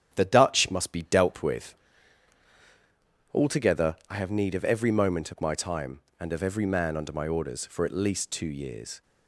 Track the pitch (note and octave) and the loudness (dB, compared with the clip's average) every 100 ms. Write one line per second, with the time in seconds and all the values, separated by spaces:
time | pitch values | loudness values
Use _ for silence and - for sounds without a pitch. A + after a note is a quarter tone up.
0 | _ - - B2+ C3+ - - F#2 - F2 | _ -2 6 8 8 4 0 -2 -4 -6
1 | E2 F#2 F2+ - D2+ A#1 - _ _ _ | 2 4 4 2 -4 -4 -10 _ _ _
2 | _ _ _ _ _ _ - _ _ _ | _ _ _ _ _ _ -20 _ _ _
3 | _ _ _ - C#3+ - A2 E2 D#2+ - | _ _ _ -2 0 2 2 2 0 -2
4 | _ G2+ F#2 G#2 G2 F#2 - A2+ A#2 G#2+ | _ -8 -4 -2 -2 -2 0 2 2 4
5 | G2 E2+ D#2 - D#2+ D2+ F#2 E2 C2+ C#2 | 2 0 -6 -4 -4 -4 -4 -6 -6 -12
6 | _ _ E2+ D#2+ F#2+ G#2 G2 F#2+ E2 D#2 | _ _ -8 -4 -2 0 0 0 0 -2
7 | D2 D2 D#2 E2 C#2+ B1+ - - E2+ E2+ | -6 -6 -2 -2 -4 -8 -10 -2 -2 0
8 | G2+ F#2 - - E2 C#2 C2+ A1 A1+ - | -2 -2 -6 -6 -6 -6 -10 -10 -14 -16
9 | _ _ | _ _